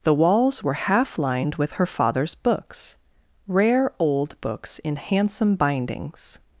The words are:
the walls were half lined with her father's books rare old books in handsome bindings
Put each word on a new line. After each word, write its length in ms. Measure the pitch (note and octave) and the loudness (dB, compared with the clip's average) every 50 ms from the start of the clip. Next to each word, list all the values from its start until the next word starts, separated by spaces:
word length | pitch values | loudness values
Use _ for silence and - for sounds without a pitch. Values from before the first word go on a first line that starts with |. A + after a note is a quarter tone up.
| _ | _
the 120 | D#3+ D3+ | 2 4
walls 480 | C#3+ D#3+ F3 G3 A3+ B3+ C4+ C4 - - | 4 4 4 6 4 4 2 0 0 -4
were 260 | D3 C#3 - - - | -4 -4 -2 0 0
half 300 | F#3+ A3+ C4+ - - - | 2 2 2 0 -2 -2
lined 360 | D3 C3 B2+ B2+ C3+ D3 D3 | -2 0 0 0 -2 -2 0
with 180 | - D3 - - | -2 -2 -2 0
her 120 | - F3+ | -2 -2
father's 480 | - - - C3 A#2 A#2+ B2+ C#3+ F3 - | -2 0 0 0 0 2 0 -4 -4 -6
books 640 | _ _ B3 G#3 - - _ - - - - - _ _ _ _ _ _ _ _ _ _ | _ _ 0 0 0 -4 _ -14 -14 -14 -14 -16 _ _ _ _ _ _ _ _ _ _
rare 440 | G3 F3+ F#3+ G#3 A3+ B3 C4 C4+ - - _ | -2 2 2 4 4 4 2 2 0 0 _
old 400 | E3+ D3+ C#3 C#3 C#3+ D3 - _ | 0 2 2 0 -2 -4 -6 _
books 400 | - A#2 A2+ - - - - - | -6 -6 -6 -6 -8 -14 -14 -6
in 160 | - D#3 D3 | -4 -4 -4
handsome 600 | C#3+ - - F#3+ F#3+ G#3 G3+ - - A3 G#3 G3+ | -4 -2 0 0 2 2 0 0 0 2 2 2
bindings 840 | F3+ D3 C#3+ C#3+ C3+ B2 A#2+ - - - C#3+ - - - - - - _ _ _ _ | 2 2 0 0 -2 -4 -4 -6 -8 -8 -10 -12 -14 -16 -16 -16 -18 _ _ _ _